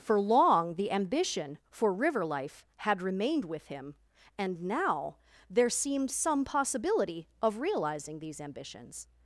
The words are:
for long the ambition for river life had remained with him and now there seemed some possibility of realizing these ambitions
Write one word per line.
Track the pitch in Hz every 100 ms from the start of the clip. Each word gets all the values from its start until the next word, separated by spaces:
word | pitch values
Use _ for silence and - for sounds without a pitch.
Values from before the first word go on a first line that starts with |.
for | - 214
long | 202 240 339 185 170
the | 165 202
ambition | 196 185 285 370 185 151 147 _
for | - 220
river | 185 302 269
life | 160 143 139 - _ _
had | 208 196
remained | 185 190 226 320
with | 175 156 -
him | 143 139 147 _ _ - -
and | 190 175
now | 180 247 381 151 151 - _ - _
there | 190 240
seemed | - 285 277 269
some | - 330 285
possibility | 269 285 269 262 294 440 196 165 160 _
of | 220 214
realizing | 320 415 151 151 147 156
these | 156 151
ambitions | 147 120 135 104 120 - - _